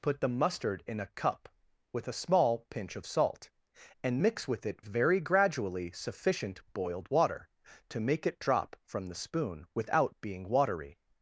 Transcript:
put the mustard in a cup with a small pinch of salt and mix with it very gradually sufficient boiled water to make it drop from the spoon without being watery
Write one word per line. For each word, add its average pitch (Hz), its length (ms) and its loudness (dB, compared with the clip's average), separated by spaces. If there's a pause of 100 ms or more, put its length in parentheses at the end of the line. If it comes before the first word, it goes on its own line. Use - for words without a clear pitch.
put 143 180 0
the 135 100 0
mustard 123 580 0
in 110 120 -4
a 98 120 -6
cup - 360 -4 (460)
with 120 140 -4
a - 160 -8
small 135 480 4
pinch 101 240 -8
of 104 100 -8
salt - 460 0 (500)
and 131 220 2
mix 226 240 0
with 117 180 -2
it 104 200 -4
very 120 360 2
gradually 127 720 2
sufficient - 720 -2 (100)
boiled 90 380 -4
water 135 380 2 (400)
to 117 120 -6
make 135 240 0
it - 140 0
drop - 380 0 (100)
from 95 220 -4
the 90 100 -8
spoon 90 560 -6
without 131 480 0
being 95 260 -8
watery 98 500 0 (240)